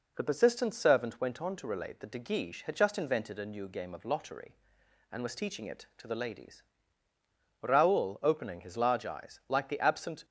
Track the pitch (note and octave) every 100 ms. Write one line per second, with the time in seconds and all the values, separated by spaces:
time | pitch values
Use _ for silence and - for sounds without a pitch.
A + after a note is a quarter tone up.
0 | _ - B2+ C#3+ A#3+ A#3 A#3 - D#3+ C3
1 | A#2 - B2+ B2 F3 F#3+ B2 F#2+ E2 -
2 | A2 B2 A#2+ G3+ F2 - - D3+ G3+ G#3
3 | C#3+ A#2+ A2+ G2+ G#2 G#2 G2 F#2+ F2+ F2+
4 | A2+ D3+ - - - _ _ _ _ _
5 | _ A#2 A#2+ - G#3 - G2+ - - _
6 | A2+ A2+ A#2+ G2+ B1 - _ _ _ _
7 | _ _ _ _ _ _ A#2 C3+ E3+ G3
8 | F#2+ G#2 D3 D3+ A2+ F2+ F#2 A2+ A#2+ A#2+
9 | G2 D2+ - - _ C3 C3+ C#3+ D3 D3+
10 | - D#3 -